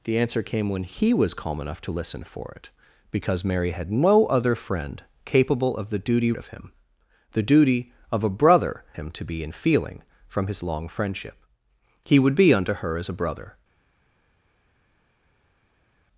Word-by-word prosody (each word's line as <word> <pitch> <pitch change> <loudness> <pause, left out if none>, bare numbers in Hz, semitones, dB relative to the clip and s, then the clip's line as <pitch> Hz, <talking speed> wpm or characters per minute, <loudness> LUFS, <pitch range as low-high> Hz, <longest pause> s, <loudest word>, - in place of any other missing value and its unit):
The 115 0 -2
answer 120 -1 0
came 105 -2 -3
when 95 -1 -4
he 215 - 0
was 235 - +2
calm 75 -2 -7
enough 75 +1 -9
to - - -7
listen - - -6
for - - -13
it. - - -20 0.4
Because 90 -2 -3
Mary 90 -2 -1
had 90 +2 -8
no 195 - +6
other 125 -2 +2
friend 85 - -7 0.2
capable 130 -1 +2
of 110 0 -8
the 105 -2 -3
duty 120 +3 +1
of - - -14
him; - - -17 0.6
the 110 - 0
duty 125 -1 +4 0.2
of 115 -2 -1
a 110 - +1
brother, 155 - +4
him 75 +2 -10
to - - -7
be 80 -1 -7
in 80 - -9
feeling, - - -1 0.3
from 95 -1 -3
his 105 -3 -4
long 80 -1 -5
friendship. 95 +2 -7 0.6
He 140 -2 +6
would 135 +1 +3
be 195 - +8
unto 100 +1 0
her 85 -4 -5
as 90 +3 -5
a 85 - -9
brother. - - -6
105 Hz, 170 wpm, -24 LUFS, 90-125 Hz, 0.6 s, be